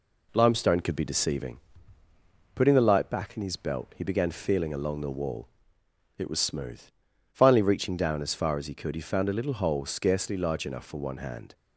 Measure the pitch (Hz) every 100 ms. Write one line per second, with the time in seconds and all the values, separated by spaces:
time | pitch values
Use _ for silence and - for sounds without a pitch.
0 | _ _ _ 113 117 113 101 87 87 78
1 | 71 - - 71 65 58 _ - - -
2 | _ _ _ _ _ - 135 139 113 98
3 | - 104 90 - 98 - 82 65 - -
4 | 85 95 85 - - 98 80 71 73 73
5 | 71 67 69 57 - _ _ _ _ _
6 | _ - - 80 - 76 64 58 - _
7 | _ _ _ - 131 123 98 101 - 90
8 | 82 76 71 - 80 73 71 71 78 78
9 | - 98 98 101 139 113 90 73 69 -
10 | 98 92 - 98 87 80 - 64 - 76
11 | 69 67 67 58 50 - _